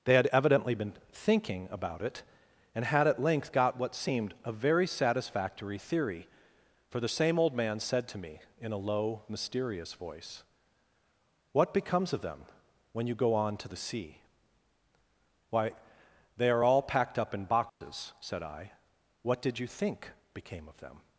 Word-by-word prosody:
They 130 Hz, -, +7 dB
had 125 Hz, -, +8 dB
evidently 130 Hz, -2 st, +5 dB
been 105 Hz, -2 st, -5 dB, 0.2 s
thinking 155 Hz, -, +1 dB
about -, -, -6 dB
it, -, -, -5 dB, 0.5 s
and 115 Hz, +2 st, -2 dB
had 145 Hz, +3 st, +5 dB
at 150 Hz, -5 st, +4 dB
length 155 Hz, -1 st, +2 dB
got 125 Hz, -1 st, +4 dB
what 125 Hz, 0 st, -3 dB
seemed 120 Hz, -6 st, -2 dB
a 115 Hz, -, -3 dB
very 150 Hz, +11 st, +3 dB
satisfactory 100 Hz, -, -1 dB
theory; 100 Hz, -, -3 dB, 0.6 s
for 125 Hz, -, -4 dB
the 120 Hz, -1 st, -1 dB
same 165 Hz, +5 st, +3 dB
old 165 Hz, -2 st, +4 dB
man 110 Hz, -3 st, -1 dB
said 125 Hz, +2 st, 0 dB
to 110 Hz, -, -10 dB
me, 80 Hz, -5 st, -12 dB, 0.2 s
in 115 Hz, -2 st, -7 dB
a 105 Hz, -, -3 dB
low, 105 Hz, +2 st, -2 dB
mysterious 110 Hz, -4 st, -4 dB
voice, -, -, -12 dB, 1.1 s
"What 155 Hz, +5 st, +4 dB
becomes 185 Hz, -2 st, +1 dB
of -, -, -1 dB
them -, -, -9 dB, 0.5 s
when 115 Hz, +1 st, -2 dB
you 120 Hz, -, -1 dB
go 115 Hz, -1 st, +3 dB
on 105 Hz, -1 st, 0 dB
to -, -, -10 dB
the -, -, -9 dB
sea?" -, -, -7 dB, 1.3 s
"Why, -, -, +1 dB, 0.6 s
they 120 Hz, 0 st, +3 dB
are 120 Hz, 0 st, +5 dB
all 130 Hz, +3 st, +7 dB
packed 125 Hz, -2 st, 0 dB
up 115 Hz, -, -1 dB
in 100 Hz, -1 st, -5 dB
boxes," 115 Hz, +3 st, -2 dB
said -, -, -6 dB
I -, -, -11 dB, 0.5 s
"What 125 Hz, +1 st, 0 dB
did 125 Hz, -2 st, -1 dB
you 125 Hz, -, -3 dB
think 205 Hz, -, -5 dB, 0.2 s
became -, -, -13 dB
of -, -, -21 dB
them?" -, -, -17 dB
120 Hz, 165 wpm, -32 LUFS, 105-135 Hz, 1.3 s, had